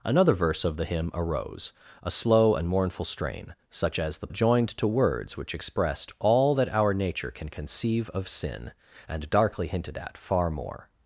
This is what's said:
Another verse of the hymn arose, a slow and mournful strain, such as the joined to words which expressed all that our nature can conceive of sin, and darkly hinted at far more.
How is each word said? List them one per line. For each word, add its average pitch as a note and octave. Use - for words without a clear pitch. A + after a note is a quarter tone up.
Another E3+
verse F2
of D#2+
the D#2+
hymn E2
arose, E2
a -
slow A2+
and E2+
mournful F#2
strain, -
such -
as D#2+
the -
joined A#2
to -
words G#2
which -
expressed D#2+
all C3
that C3
our G#2+
nature F#2+
can -
conceive A2+
of F#2+
sin, A#1+
and D2+
darkly G2+
hinted E2+
at -
far F2+
more. C#2